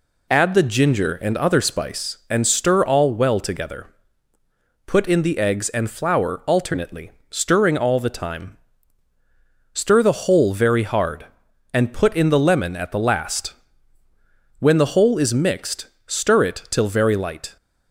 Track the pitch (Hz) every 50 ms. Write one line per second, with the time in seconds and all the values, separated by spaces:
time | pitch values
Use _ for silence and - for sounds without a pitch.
0 | _ _ _ _ _ _ 131 143 165 180 185 202 160 123 104 120 139 143 127 101
1 | 92 82 85 85 - 104 110 - 135 - - 139 - - - - 73 65 - -
2 | - - - _ _ _ 113 117 117 - - - - 175 180 196 180 - 135 143
3 | 147 139 117 104 127 131 113 98 - - 90 82 82 80 73 65 - - _ _
4 | _ _ _ _ _ _ _ _ _ _ _ _ _ _ _ _ _ - - 202
5 | 196 180 175 170 160 170 160 - 107 101 101 104 104 - - 117 113 113 - -
6 | 151 170 180 135 92 85 90 - - - 165 185 185 - - 87 - - 87 82
7 | 82 - _ _ _ _ - - - - 165 196 214 180 151 127 120 123 127 127
8 | 120 120 - - - 85 82 80 90 95 - _ _ _ _ _ _ _ _ _
9 | _ _ _ _ _ _ _ _ _ _ _ _ _ _ _ - - - 202 226
10 | 226 214 - - - - 185 175 123 98 98 98 117 117 117 117 107 101 - 110
11 | 90 82 76 - - - _ _ _ _ _ _ _ _ - 123 123 117 - -
12 | 208 214 214 165 160 156 151 143 139 165 185 143 90 87 90 87 90 - - 104
13 | 110 120 113 78 - - - - - - - _ _ _ _ _ _ _ _ _
14 | _ _ _ _ _ _ _ _ _ _ _ _ 127 147 160 160 147 139 - 185
15 | 202 240 240 165 147 117 117 127 165 185 98 87 - - - - - _ _ _
16 | _ - - - - - 220 220 127 90 - - - - - - 110 101 98 110
17 | 110 113 107 98 92 85 80 80 - - - _ _ _ _ _ _ _